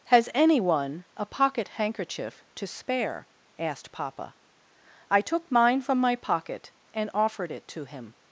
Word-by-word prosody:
"Has 240 Hz, -2 st, +6 dB
anyone 180 Hz, -, +3 dB
a 210 Hz, -2 st, -5 dB
pocket 270 Hz, -3 st, +1 dB
handkerchief 210 Hz, -4 st, -5 dB
to 200 Hz, -, -6 dB
spare?" 255 Hz, +6 st, -3 dB, 0.3 s
asked -, -, -5 dB
Papa. -, -, -8 dB, 0.8 s
I 200 Hz, 0 st, +7 dB
took 335 Hz, +6 st, -3 dB
mine 240 Hz, +2 st, +6 dB
from 270 Hz, -1 st, +1 dB
my 250 Hz, -1 st, +4 dB
pocket 165 Hz, -9 st, -3 dB, 0.2 s
and 215 Hz, -1 st, -3 dB
offered 215 Hz, -4 st, 0 dB
it -, -, -10 dB
to 155 Hz, -4 st, -9 dB
him. 125 Hz, -5 st, -14 dB
220 Hz, 145 wpm, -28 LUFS, 180-255 Hz, 0.8 s, I